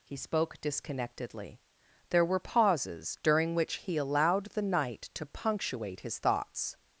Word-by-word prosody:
He 110 - -10
spoke 160 +4 -1
disconnectedly. 140 -4 -5 0.5
There 175 -1 +6
were 185 +2 +1
pauses 175 - +2
during 160 +2 +4
which 165 -1 +1
he 180 -5 -4
allowed 155 +8 +3
the 210 0 -3
night 155 - 0
to 155 - -6
punctuate 130 - -3
his - - -5
thoughts. - - 0
160 Hz, 135 wpm, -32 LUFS, 140-180 Hz, 0.5 s, There